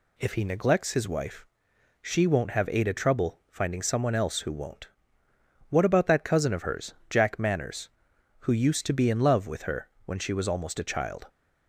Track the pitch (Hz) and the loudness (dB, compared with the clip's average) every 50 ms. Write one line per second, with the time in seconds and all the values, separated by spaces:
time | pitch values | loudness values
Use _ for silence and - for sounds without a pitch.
0 | _ _ _ _ - - - 117 104 92 92 107 - 123 156 190 - - - 127 | _ _ _ _ -4 -2 -2 -2 -2 -2 -4 -2 2 2 2 2 0 -2 -4 -4
1 | 110 95 80 73 69 73 - - - _ _ _ _ _ _ _ _ _ _ _ | -2 -2 -4 -4 -4 -6 -10 -14 -20 _ _ _ _ _ _ _ _ _ _ _
2 | - - - 165 175 180 151 123 117 95 - 107 98 - - 110 107 104 95 - | -10 -4 0 2 4 4 4 2 2 0 -2 -2 -2 0 0 0 0 0 -2 0
3 | - 135 135 117 87 82 - _ _ _ _ - 98 87 87 90 - - - 117 | 0 0 2 2 0 -4 -4 _ _ _ _ -4 -4 -4 -2 -4 -4 -2 -2 0
4 | 120 120 117 113 107 85 - - - 82 76 76 71 - - _ - - _ _ | 0 0 0 0 0 -2 -2 -4 -6 -6 -6 -6 -8 -10 -12 _ -20 -20 _ _
5 | _ _ _ _ _ _ _ _ _ _ _ _ - _ 135 160 180 190 185 185 | _ _ _ _ _ _ _ _ _ _ _ _ -10 _ 4 4 4 6 4 4
6 | 175 - 160 147 _ - 160 160 151 131 101 85 - 80 58 50 - - - _ | 6 6 2 2 _ 2 2 2 2 2 0 -2 -2 -6 -6 -6 -10 -16 -18 _
7 | _ _ - 117 110 104 - - 110 107 101 87 69 - - - - _ _ _ | _ _ 4 4 4 4 2 -2 -2 0 0 -2 -4 -10 -12 -14 -14 _ _ _
8 | _ _ _ _ _ _ _ _ - - 123 113 123 147 156 - - - 143 131 | _ _ _ _ _ _ _ _ 0 0 2 4 4 2 0 0 -2 -2 0 2
9 | 127 120 110 113 127 143 135 101 95 82 76 - - - 73 64 - _ _ _ | 2 2 2 4 4 4 4 4 0 -4 -10 -8 -6 -6 -6 -6 -8 _ _ _
10 | _ - 92 95 - - 98 95 95 101 87 92 85 80 - - 85 - - - | _ -8 -6 -6 -4 -4 -2 -2 -2 -2 -2 -4 -6 -8 -8 -8 -8 -6 -4 -4
11 | 65 53 50 50 - - _ _ _ _ _ _ _ | -4 -6 -8 -12 -16 -20 _ _ _ _ _ _ _